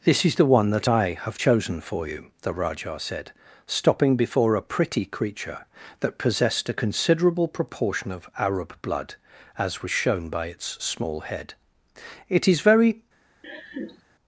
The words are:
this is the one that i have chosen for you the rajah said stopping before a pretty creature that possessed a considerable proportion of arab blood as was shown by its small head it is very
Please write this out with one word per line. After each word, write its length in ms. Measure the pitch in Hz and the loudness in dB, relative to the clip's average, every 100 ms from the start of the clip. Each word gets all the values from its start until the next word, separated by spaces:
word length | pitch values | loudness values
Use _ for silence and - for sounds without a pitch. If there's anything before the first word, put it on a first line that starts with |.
this 220 | - 147 | 4 4
is 120 | 175 | 2
the 100 | - | 4
one 260 | 143 123 104 | 6 6 4
that 180 | 104 123 | 0 2
i 280 | 117 95 | 2 2
have 240 | 85 - - | -2 -8 -2
chosen 440 | - 117 - 82 | 2 2 2 -8
for 280 | - 87 78 | -6 -6 -6
you 240 | 76 - _ | -10 -14 _
the 100 | - | -8
rajah 460 | 85 85 80 - 78 | -4 -4 -4 -10 -10
said 340 | - 85 - _ - - - | -8 -10 -12 _ -20 -20 -8
stopping 480 | - - - 135 127 | 0 2 4 2 4
before 400 | 117 139 113 107 | 2 2 2 2
a 160 | - | -2
pretty 340 | - 165 - 95 | -4 -2 -2 -4
creature 600 | - 107 101 - 73 - - - - | -4 -6 -6 -12 -12 -16 -20 -20 -6
that 180 | - - | -6 -2
possessed 500 | 123 - 120 - - | -2 2 0 0 -6
a 120 | 107 | -4
considerable 680 | 107 - - 165 175 175 170 | -4 -2 0 4 2 2 -4
proportion 640 | - 156 - 110 95 - | -2 -8 -2 -2 -2 -6
of 180 | 92 - - | -10 -12 -4
arab 400 | 101 95 82 - | -2 -2 -6 -10
blood 320 | - 73 - - _ - - - | -6 -4 -6 -16 _ -20 -18 -4
as 280 | 98 - | -4 -4
was 80 | 92 | -6
shown 380 | - 135 95 82 | -2 0 0 -2
by 180 | 85 85 | -6 -6
its 360 | 87 - - | -8 -12 -8
small 360 | - - 80 78 | -8 -4 -6 -6
head 340 | - 85 73 - _ _ _ - - - - | -8 -10 -10 -20 _ _ _ -20 -20 -20 -2
it 200 | 180 - | 2 4
is 120 | 165 | 4
very 440 | 214 220 226 220 _ _ _ _ - - - 285 - - _ _ | 6 6 4 2 _ _ _ _ -18 -18 -12 -10 -10 -14 _ _